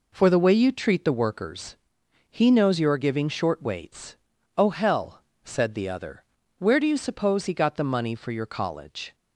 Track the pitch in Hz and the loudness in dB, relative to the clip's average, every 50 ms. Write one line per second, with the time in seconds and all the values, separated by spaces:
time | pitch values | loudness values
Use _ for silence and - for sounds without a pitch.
0 | _ _ _ - 190 185 180 180 175 185 196 220 247 269 262 - - 233 190 - | _ _ _ 4 4 6 6 6 6 6 6 6 4 2 2 0 0 0 0 2
1 | _ 156 135 117 117 110 107 - 95 82 80 - - - - _ _ _ _ _ | _ -2 0 0 0 -2 -2 -6 -12 -12 -12 -14 -16 -18 -20 _ _ _ _ _
2 | _ _ _ _ _ _ _ - 226 247 254 233 202 196 190 165 156 147 147 135 | _ _ _ _ _ _ _ 2 4 6 6 6 4 4 2 2 2 2 0 2
3 | 123 143 131 147 143 151 - - 170 165 170 _ 143 120 95 85 76 - - - | 0 -2 0 0 -2 -2 -2 -2 0 -2 -2 _ -4 -6 -6 -6 -10 -16 -20 -20
4 | - - - _ _ _ _ _ _ _ _ - 202 208 170 156 208 208 165 117 | -20 -20 -20 _ _ _ _ _ _ _ _ 0 0 0 0 0 0 0 0 0
5 | 87 90 - _ _ _ _ _ _ - - - 120 110 107 110 98 92 92 87 | -4 -8 -16 _ _ _ _ _ _ -8 -2 -2 -2 -2 -2 -6 -6 -6 -6 -8
6 | 87 76 65 - _ _ _ _ _ _ _ _ 180 208 254 302 277 302 302 262 | -10 -12 -14 -18 _ _ _ _ _ _ _ _ 0 0 2 2 2 0 -2 -2
7 | - - 240 - 208 202 196 202 - - 170 - 160 151 _ - 151 135 131 120 | -4 -8 -8 -2 -2 0 0 0 -2 -4 -2 -2 -2 -2 _ -2 -4 -2 -2 -2
8 | 117 113 117 113 - 127 117 113 110 - - - 101 90 78 73 71 78 _ - | -2 -4 -6 -6 -8 -8 -6 -6 -8 -8 -6 -6 -6 -6 -6 -10 -16 -16 _ -16
9 | - - _ _ _ _ _ | -16 -16 _ _ _ _ _